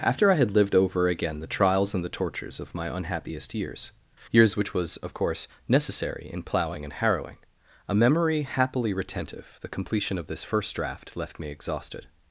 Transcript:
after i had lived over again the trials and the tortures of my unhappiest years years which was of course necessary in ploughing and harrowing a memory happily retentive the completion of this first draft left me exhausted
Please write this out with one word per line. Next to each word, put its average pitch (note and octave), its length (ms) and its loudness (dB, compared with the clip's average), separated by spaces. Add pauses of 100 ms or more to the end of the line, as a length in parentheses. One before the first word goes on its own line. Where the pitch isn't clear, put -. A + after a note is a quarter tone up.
after G3 300 4
i F#3 40 6
had A2 200 2
lived G2+ 180 6
over F#2 340 4
again D#2+ 340 -2
the D#2+ 60 -8
trials G2 460 2
and F2+ 100 -2
the F2 60 -4
tortures - 500 -6
of - 140 -10
my E2+ 140 -4
unhappiest E2 640 -6
years - 380 -6 (400)
years A2+ 260 8
which G2+ 160 -2
was F2 240 -2
of - 160 -8
course E2+ 340 -2 (200)
necessary - 680 0
in F2 80 -6
ploughing E2 420 -2
and D2+ 100 -10
harrowing E2 440 0 (500)
a G2 80 0
memory D#3 480 4
happily B2+ 500 0
retentive - 680 -6
the - 60 -12
completion F#2+ 500 -2
of E2 100 -6
this D#2+ 160 -6
first - 320 -2
draft C#2 400 -6
left E2 240 -8
me D#2 100 -6
exhausted - 580 -6 (240)